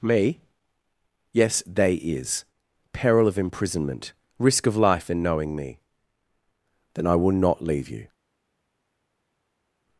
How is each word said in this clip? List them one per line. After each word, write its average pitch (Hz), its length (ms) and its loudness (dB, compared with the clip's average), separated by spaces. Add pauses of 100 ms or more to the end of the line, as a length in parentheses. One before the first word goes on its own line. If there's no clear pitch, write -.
"Me?" 117 400 2 (920)
"Yes; 113 340 2
they 92 280 2
is 76 500 -6 (480)
peril 113 340 2
of 98 100 -2
imprisonment, 87 760 -4 (260)
risk 127 260 2
of 107 120 0
life 95 340 2
in 85 100 -2
knowing 78 360 -2
me." 67 220 -10 (1120)
"Then 80 120 -6
I 87 120 4
will 92 180 4
not 92 260 2
leave 76 280 -4
you." 55 180 -14 (1900)